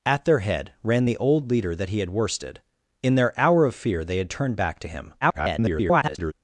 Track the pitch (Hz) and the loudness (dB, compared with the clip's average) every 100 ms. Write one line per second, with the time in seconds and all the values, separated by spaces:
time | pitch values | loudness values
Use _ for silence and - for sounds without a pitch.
0 | - 143 - 143 101 80 69 _ 110 120 | 0 0 2 2 2 -4 -4 _ 0 2
1 | 123 113 127 156 127 120 95 85 95 104 | 2 0 2 0 2 0 0 -4 -4 -2
2 | 90 101 104 - 67 - _ _ _ _ | -2 -2 -2 -4 -10 -14 _ _ _ _
3 | 127 131 120 - 147 175 147 - 120 85 | 0 2 2 2 4 4 4 2 -2 -2
4 | 85 92 90 - 139 101 87 - 82 78 | -2 -2 -4 -4 -4 -2 -4 -4 -12 -12
5 | - - 147 - 98 80 117 80 95 170 | -14 -2 -2 0 -4 0 0 0 2 2
6 | 143 - 80 - | 2 -4 -6 -4